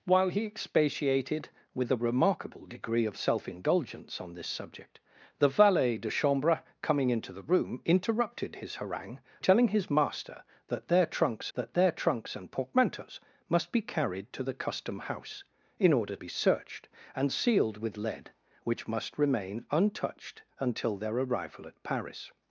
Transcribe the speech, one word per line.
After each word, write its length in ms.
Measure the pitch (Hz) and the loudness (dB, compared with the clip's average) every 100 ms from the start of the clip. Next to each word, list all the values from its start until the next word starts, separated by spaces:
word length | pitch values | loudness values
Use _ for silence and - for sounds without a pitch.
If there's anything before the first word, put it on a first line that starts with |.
While 260 | - 185 190 | 4 4 4
he 160 | 175 | 0
expatiated 1040 | 220 - - 160 151 - 139 135 131 156 - _ _ | -2 -8 0 2 2 2 2 2 0 -4 -6 _ _
with 160 | 131 123 | -4 0
a 60 | 123 | 2
remarkable 680 | 117 123 175 185 - - | 2 4 2 2 -8 -12
degree 400 | 90 - - 117 | -14 -10 -2 0
of 120 | 113 - | 0 0
self 300 | - 113 - | 0 0 -4
indulgence 720 | 90 113 180 127 - - - | -4 0 0 0 -10 -12 -10
on 140 | 90 | -10
this 140 | 87 - | -10 -8
subject, 520 | - 82 - - - _ - - _ | -8 -10 -14 -18 -20 _ -20 -20 _
the 100 | 143 | 2
valet 520 | 135 208 175 127 110 | 6 6 6 2 0
de 100 | 107 | -2
chambre 540 | - 143 139 147 165 - _ | 0 2 2 2 0 -4 _
coming 300 | - 147 127 | 0 2 2
into 200 | 117 - | 2 -2
the 120 | 92 | -12
room 400 | 98 175 95 233 | 0 0 0 -4
interrupted 720 | - 180 185 220 226 - - | 2 2 2 -2 -2 -4 -8
his 200 | - - | -6 -12
harangue 460 | - 104 87 95 131 _ - | -8 -6 -6 -8 -14 _ 0
telling 300 | - 202 240 | 4 6 6
his 200 | 208 - | 2 2
master 540 | 143 127 - - - - _ _ | 2 2 -4 -12 -14 -18 _ _
that 220 | 110 - | -6 2
their 180 | 180 170 | 2 2
trunks 440 | - 147 110 - | 2 0 0 -6
that 220 | - 113 | -6 -2
their 180 | 175 185 | 2 0
trunks 440 | - 175 123 - | 2 0 0 -6
and 160 | 104 92 | -12 -6
portmanteaus 680 | - 127 247 220 - - - _ _ _ | -6 0 2 2 -2 -14 -18 _ _ _
must 220 | 170 - | -2 0
be 100 | 233 | -4
carried 500 | 226 - 120 92 104 | -2 -2 -2 -2 -8
to 100 | - | -8
the 120 | 131 | -6
custom 460 | 123 - - - 98 | -4 -6 -6 -8 -8
house, 440 | - 104 - - - _ _ _ | -8 -10 -10 -16 -18 _ _ _
in 140 | 185 | 4
order 240 | 135 104 98 | 4 0 -6
be 120 | 90 | -8
searched, 600 | - 196 147 - - - - - - | 0 2 0 -4 -18 -18 -20 -14 -4
and 160 | 135 | -4
sealed 460 | - 247 214 113 104 | 0 0 2 0 -2
with 180 | 110 107 | -6 -4
lead, 360 | 107 78 - _ _ _ | -4 -6 -14 _ _ _
which 240 | - - - | -4 -4 -2
must 320 | 113 - - | -4 -4 -2
remain 460 | 147 117 95 110 - | 0 0 -2 -8 -2
untouched 720 | 156 208 - - - - - - _ | 2 2 0 -6 -6 -18 -18 -20 _
until 340 | 127 113 117 | -2 0 -2
their 220 | 101 107 117 | -2 -2 -2
arrival 500 | 131 107 82 - 82 | -2 -2 -4 -10 -16
at 160 | _ | _
Paris. 480 | - 127 101 - - _ _ | -4 -4 -4 -12 -16 _ _